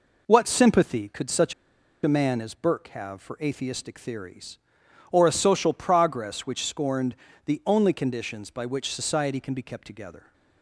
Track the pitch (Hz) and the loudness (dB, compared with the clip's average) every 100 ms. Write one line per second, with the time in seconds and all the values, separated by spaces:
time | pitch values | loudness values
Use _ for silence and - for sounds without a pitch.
0 | _ _ - 226 - - 247 202 160 117 | _ _ 4 4 4 6 6 6 2 -2
1 | 104 - 127 - 165 - _ _ _ _ | -8 -10 -6 0 0 0 _ _ _ _
2 | 156 147 139 120 113 - 170 143 - 120 | 0 2 2 -2 -6 -4 -2 -2 -6 -12
3 | 98 98 - - 151 135 127 123 - - | -12 -12 -14 -6 -6 -4 -8 -8 -12 -14
4 | - 113 90 - - - _ _ _ _ | -12 -10 -14 -18 -20 -20 _ _ _ _
5 | _ 180 170 - 202 185 165 - - 175 | _ 4 4 4 2 4 0 -2 2 2
6 | 170 131 104 - - 120 - - 139 131 | 2 -2 -10 -10 -8 -6 -8 -4 -4 -2
7 | 127 113 - _ - 147 - 214 196 - | -2 -4 -20 _ -4 -2 2 4 4 2
8 | 131 120 - 110 101 - 123 135 - - | -4 -4 -8 -12 -12 -10 -6 -6 -6 -6
9 | - 156 143 135 - 131 - 117 - 101 | -2 -2 -2 -4 -6 -8 -8 -16 -14 -16
10 | 95 82 _ _ _ _ | -16 -18 _ _ _ _